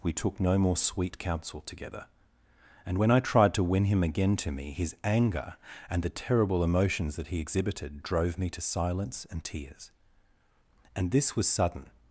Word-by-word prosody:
We 85 -3 -1
took 100 +4 -3
no 95 0 +3
more 90 -2 +3
sweet 90 +1 0
counsel 85 -2 -6
together; - - -12 0.8
and 90 - -2
when 110 +4 +4
I 125 - +8
tried 110 -5 +5
to 95 -4 +2
win 95 +3 +2
him 100 -2 +3
again 95 +4 +1
to - - -3
me, 70 +1 -8
his 80 +2 -4
anger, 105 -2 0 0.3
and 90 -1 -2
the 85 - -5
terrible 105 -8 +2
emotions 85 -3 +1
that 80 -2 -7
he 85 -2 -4
exhibited 80 -3 -4
drove 85 0 -1
me 90 -2 -3
to - - -10
silence 90 +4 -3
and 80 -4 -8
tears. 70 -5 -11 1.0
And 90 -2 -2
this 135 +1 +3
was 105 -4 +2
sudden 85 -9 0
90 Hz, 180 wpm, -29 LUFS, 85-100 Hz, 1.0 s, I